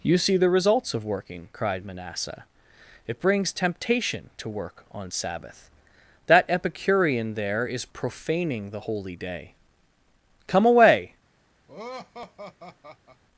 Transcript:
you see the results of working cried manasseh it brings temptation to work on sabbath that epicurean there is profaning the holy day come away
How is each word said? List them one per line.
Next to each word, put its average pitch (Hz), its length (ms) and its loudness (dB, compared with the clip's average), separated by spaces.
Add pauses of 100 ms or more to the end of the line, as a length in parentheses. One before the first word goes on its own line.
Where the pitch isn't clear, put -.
you 165 140 4
see 190 200 2
the 180 120 4
results 190 440 2
of 110 120 -4
working 95 480 -6
cried 95 320 -4
manasseh 90 600 -10 (600)
it - 140 -8
brings 196 300 2
temptation - 880 -2
to - 120 -8
work 104 420 -10
on 95 200 -10
sabbath 85 540 -10 (600)
that 175 220 8
epicurean 165 840 0
there 107 320 -2
is 120 180 -6
profaning 135 840 -4
the 104 100 -8
holy 95 380 -6
day 90 380 -10 (920)
come 196 180 4
away 208 500 6 (2250)